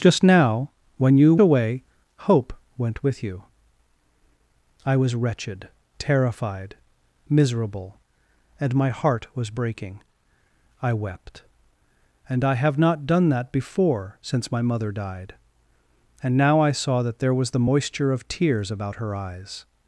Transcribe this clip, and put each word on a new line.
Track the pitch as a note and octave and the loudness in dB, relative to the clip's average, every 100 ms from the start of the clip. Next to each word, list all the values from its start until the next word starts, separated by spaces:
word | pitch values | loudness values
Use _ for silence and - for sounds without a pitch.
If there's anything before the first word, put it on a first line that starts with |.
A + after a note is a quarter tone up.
Just | F3+ - | 4 6
now | F#3 F#3 B2+ A2 C#3+ _ _ - | 6 6 4 0 -6 _ _ 0
when | C3 | 4
you | C3+ D3+ E3 | 6 6 6
away | G3 C3+ A2+ B2+ _ _ _ _ - | 6 4 0 -6 _ _ _ _ 2
hope | E3+ B2 - _ - | 2 2 -16 _ -6
went | A#2+ A2 | -6 -2
with | C#3 B2+ | -4 -4
you. | G#2+ F#2 - _ _ _ _ _ _ _ _ _ _ _ _ _ C3+ | -10 -12 -18 _ _ _ _ _ _ _ _ _ _ _ _ _ -2
I | C3+ | 0
was | C3 A#2+ | 0 0
wretched, | A#2+ G#2+ - F#2+ G#2 _ _ _ | -4 -4 -10 -12 -16 _ _ _
terrified, | - C#3 B2+ - A2 G2 F#2+ - _ _ _ _ _ | 0 2 2 -2 -8 -8 -14 -20 _ _ _ _ _
miserable, | D3 C#3 A#2 G#2+ G2+ F#2 - _ _ _ _ _ _ | 2 4 0 -4 -8 -14 -20 _ _ _ _ _ _
and | C#3 C3 | -2 0
my | C3+ | 0
heart | A#2 D#3 A#2 - B2+ | 0 -2 -2 -6 -8
was | A2 | -8
breaking. | A2+ A#2 A2 G2 G2+ _ _ _ _ _ _ _ _ | -6 -6 -6 -12 -14 _ _ _ _ _ _ _ _
I | B2 | -4
wept, | A2+ G#2 F2+ - - _ _ _ _ _ _ _ _ - | -4 -6 -10 -20 -20 _ _ _ _ _ _ _ _ -6
and | B2+ | -2
I | C3+ B2+ | 0 0
have | D3+ C#3+ | 0 2
not | E3 D#3+ C#3 | 0 0 0
done | F3 F3 | 2 2
that | B2+ B2+ | 0 -2
before | C3+ - - F3+ A2+ F#2+ - | -6 -4 -2 0 0 -6 -16
since | - B2+ - | -6 -6 -4
my | A#2+ | -2
mother | A#2+ A#2 A2 | -2 -2 -4
died," | G#2 G2 F#2 F#2+ - _ _ _ _ _ _ _ _ | -6 -10 -10 -16 -20 _ _ _ _ _ _ _ _
and | B2+ B2+ | 0 2
now | C#3 D#3 | 4 4
I | D3+ | 2
saw | C#3 - B2 | 0 -2 -2
that | A#2+ - | -2 -2
there | C3 | -2
was | B2+ B2 | 0 -2
the | B2 | 0
moisture | A#2+ C#3+ - - C#3 | 2 0 -2 -4 -2
of | C3 - | -2 -8
tears | - E3 A2+ G2 | -2 0 0 -4
about | G#2 G2+ G2+ | -8 -8 -8
her | A2 | -8
eyes. | G2+ F#2+ F2+ G2 - - _ | -8 -10 -14 -16 -18 -20 _